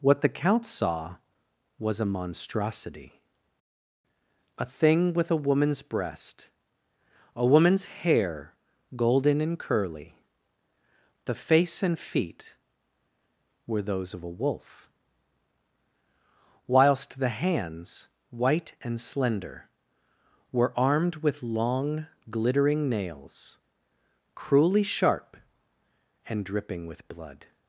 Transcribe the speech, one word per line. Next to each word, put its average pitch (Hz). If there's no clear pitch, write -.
What 139
the 143
Count 208
saw 82
was 107
a 110
monstrosity 90
a 123
thing 165
with 165
a 156
woman's 143
breast, -
a 120
woman's 170
hair, 92
golden 135
and 165
curly, 87
the 120
face -
and 175
feet -
were 107
those 95
of 85
a 87
wolf; -
whilst 131
the 123
hands, 101
white 131
and 117
slender, 104
were 123
armed 151
with 147
long, 127
glittering 139
nails, 87
cruelly 180
sharp -
and 104
dripping 95
with 82
blood. 80